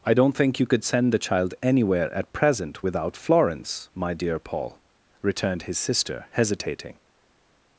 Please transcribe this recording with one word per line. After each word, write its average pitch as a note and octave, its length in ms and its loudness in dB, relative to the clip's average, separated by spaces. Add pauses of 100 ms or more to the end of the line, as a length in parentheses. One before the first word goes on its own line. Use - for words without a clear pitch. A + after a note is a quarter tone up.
"I A2+ 120 4
don't B2+ 220 4
think C3+ 240 2
you B2+ 60 4
could A#2 200 0
send B2 260 2
the A2 60 2
child F#2 440 0
anywhere G#2 520 2
at - 180 -6
present G2 540 0
without F2 340 -2
Florence, A2 800 0
my F2 180 -4
dear E2 260 -2
Paul," C2 400 -8 (440)
returned F#2+ 400 -2
his F2+ 160 -6
sister, - 540 -4
hesitating. G2 640 -2 (800)